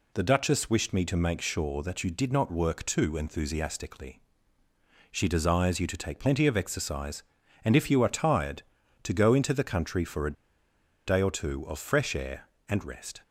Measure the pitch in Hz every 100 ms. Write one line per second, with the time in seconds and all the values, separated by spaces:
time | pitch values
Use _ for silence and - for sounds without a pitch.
0 | _ - 92 135 - 143 - 113 - 98
1 | 87 87 85 85 - - 76 71 78 90
2 | 95 82 131 139 127 85 82 - - -
3 | 98 78 78 82 73 78 78 - - -
4 | 67 - _ _ _ _ _ _ _ _
5 | _ - 95 85 82 85 90 85 85 -
6 | - 73 127 139 147 104 - - - 71
7 | 71 - _ _ _ _ 113 135 - 139
8 | 113 - 160 120 71 73 - _ _ _
9 | - 95 107 135 135 135 117 92 80 92
10 | 82 78 73 73 _ _ _ _ _ _
11 | - 95 95 - 76 69 78 78 - 147
12 | - - 65 67 - _ - 101 69 62
13 | - - _